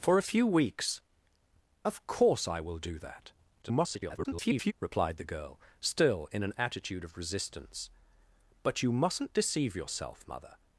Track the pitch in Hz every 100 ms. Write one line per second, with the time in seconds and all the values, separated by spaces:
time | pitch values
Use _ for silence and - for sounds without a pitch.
0 | - 190 - 220 240 165 120 - - -
1 | _ _ _ _ _ _ _ _ 208 -
2 | - - 240 135 - 82 80 82 87 82
3 | - - - _ _ _ - 123 175 -
4 | 87 - - - - 127 - - - -
5 | 82 82 80 80 73 - - _ - -
6 | 156 92 76 104 101 - 120 98 - 92
7 | 82 90 85 98 - - - - - -
8 | _ _ _ _ _ _ 131 - 127 120
9 | 175 - 277 - - 160 131 87 78 -
10 | 64 - - 64 - - _